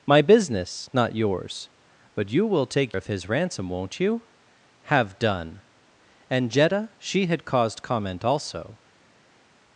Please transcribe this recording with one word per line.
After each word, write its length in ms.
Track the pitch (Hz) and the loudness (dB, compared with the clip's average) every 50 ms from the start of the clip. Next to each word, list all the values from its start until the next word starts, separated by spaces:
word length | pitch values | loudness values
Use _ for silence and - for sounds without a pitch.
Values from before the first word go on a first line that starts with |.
| _ | _
"My 160 | - 143 151 | 6 6 6
business, 680 | 147 156 208 240 196 147 117 92 90 - - - - - - | 8 8 6 6 6 0 -2 -4 -4 -6 -10 -14 -14 -2 0
not 220 | 127 117 98 - | 0 0 2 0
yours. 540 | 110 110 101 92 - - - - - - _ _ _ _ _ _ _ _ _ _ | 0 0 0 0 -2 -4 -10 -14 -14 -16 _ _ _ _ _ _ _ _ _ _
But 160 | - 104 98 | -6 -4 0
you 140 | 110 170 214 | 0 0 2
will 200 | 226 202 151 131 | 2 2 0 0
take 320 | - - 143 139 113 - | 0 0 -2 -2 0 -4
of 100 | 95 - | -6 -4
his 220 | - 107 95 87 | -4 -6 -6 -2
ransom, 420 | 92 113 143 180 180 - - 95 90 | -2 -2 -2 -2 -2 -4 -8 -6 -6
won't 300 | 90 90 95 95 - - | -4 -6 -6 -8 -4 -2
you? 240 | 175 202 226 233 - _ _ _ _ _ _ _ _ _ _ _ _ | 0 0 0 -2 -6 _ _ _ _ _ _ _ _ _ _ _ _
Have 360 | - 151 135 117 95 95 _ | 2 2 2 2 0 -2 _
done!" 420 | 117 107 98 90 82 82 87 101 _ _ _ _ _ _ _ _ _ _ _ _ _ _ | 0 0 0 -2 -6 -10 -12 -18 _ _ _ _ _ _ _ _ _ _ _ _ _ _
And 200 | 131 127 127 117 | -2 -2 -2 2
Jetta, 400 | 110 135 151 165 190 202 220 226 _ | 2 4 4 4 2 -2 -4 -8 _
she 280 | _ - - - 185 202 | _ -12 -2 0 0 2
had 200 | 165 170 147 - | 2 0 -4 -2
caused 360 | - - 127 117 113 - - | 0 2 2 2 2 -2 -8
comment 420 | - - 127 113 101 95 92 90 - | -6 -4 -2 -2 -2 -4 -6 -2 0
also. 540 | 117 139 147 - - - 85 78 101 110 _ _ _ _ _ _ _ _ _ _ _ _ _ _ _ _ _ _ _ _ | 0 0 0 -4 -8 -10 -10 -12 -12 -18 _ _ _ _ _ _ _ _ _ _ _ _ _ _ _ _ _ _ _ _